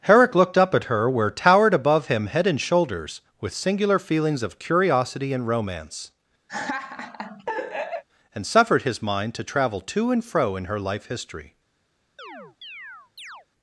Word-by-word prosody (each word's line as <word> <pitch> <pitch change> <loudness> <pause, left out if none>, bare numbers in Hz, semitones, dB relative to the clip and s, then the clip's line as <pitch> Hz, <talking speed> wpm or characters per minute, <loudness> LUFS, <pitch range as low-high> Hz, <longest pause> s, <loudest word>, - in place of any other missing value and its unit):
Herrick 230 +2 +7
looked 185 +1 +4
up 185 0 +5
at - - +2
her, 115 0 0
where 110 -5 0
towered 195 - +6
above 155 +1 +2
him 110 -5 -1
head 175 - 0
and 190 - 0
shoulders, 170 - -1 0.2
with - - -7
singular 200 +1 0
feelings 155 -6 -2
of 100 -6 -7
curiosity 135 -6 0
and 125 -2 -4
romance, 95 -10 -6 2.2
and - - -9
suffered 230 +1 +4
his 130 -7 -4
mind 105 +1 -4
to - - -7
travel 125 -9 -2
to 210 - -3
and 235 -3 0
fro 165 - -1
in 95 -1 -8
her 105 +3 -5
life 100 +1 -6
history. - - -11
145 Hz, 140 wpm, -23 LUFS, -, 2.2 s, Herrick